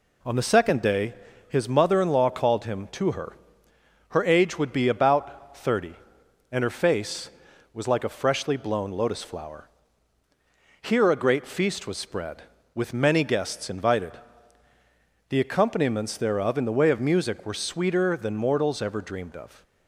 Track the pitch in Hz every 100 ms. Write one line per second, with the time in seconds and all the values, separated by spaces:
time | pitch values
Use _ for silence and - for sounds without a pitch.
0 | _ _ 123 123 - 226 226 135 104 98
1 | 107 - - - _ 139 113 131 170 190
2 | 180 139 127 - 123 117 120 98 98 -
3 | 196 - 82 - _ _ _ _ _ _
4 | _ 160 190 170 185 - 143 131 123 117
5 | 135 143 - - - - - 107 87 82
6 | - _ _ _ _ 127 120 - 175 120
7 | 104 - - - - - _ 113 117 120
8 | 110 - 131 135 - 135 107 107 101 92
9 | 117 104 - 85 78 76 - _ _ _
10 | _ _ _ _ _ _ _ _ - 233
11 | 196 147 127 135 - - 196 - - 95
12 | - 98 82 76 - _ _ 117 117 120
13 | 143 160 135 113 92 - - 95 113 120
14 | 85 82 - - _ _ _ _ _ _
15 | _ _ _ 135 127 - 226 226 139 107
16 | 107 - 113 101 101 131 117 117 156 120
17 | 135 175 127 104 107 104 - 165 180 180
18 | 185 165 107 107 120 147 151 131 104 107
19 | 92 95 90 80 58 - _ _